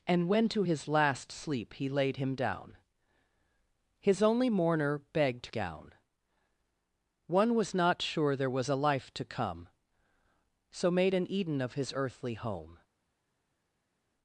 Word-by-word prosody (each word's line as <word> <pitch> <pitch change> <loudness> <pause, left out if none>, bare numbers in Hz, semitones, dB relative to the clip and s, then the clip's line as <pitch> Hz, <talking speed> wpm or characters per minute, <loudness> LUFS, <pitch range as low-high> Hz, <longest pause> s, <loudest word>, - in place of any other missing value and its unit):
And 175 0 +3
when 220 +3 +4
to 210 -2 +1
his 165 -7 -1
last 145 -3 +2
sleep 135 - -6
he 135 -1 -4
laid 135 -1 0
him 135 -1 -2
down, 120 -8 -4 1.2
His 200 +1 +3
only 235 +4 +5
mourner 165 -7 +2
begged 130 -6 0
gown. 90 -9 -7 1.3
One 205 +8 +4
was 215 -5 0
not 175 -1 +3
sure 150 -4 +1
there 135 -1 -1
was 130 +2 -2
a 135 0 0
life 145 -4 +1
to - - -7
come, 90 -8 -6 1.0
So 180 - 0
made 180 +2 +3
an 180 -1 0
Eden 180 -7 -2
of 125 -3 -4
his 135 -3 -4
earthly 130 -2 -4
home. 85 -7 -9
145 Hz, 140 wpm, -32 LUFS, 125-180 Hz, 1.3 s, only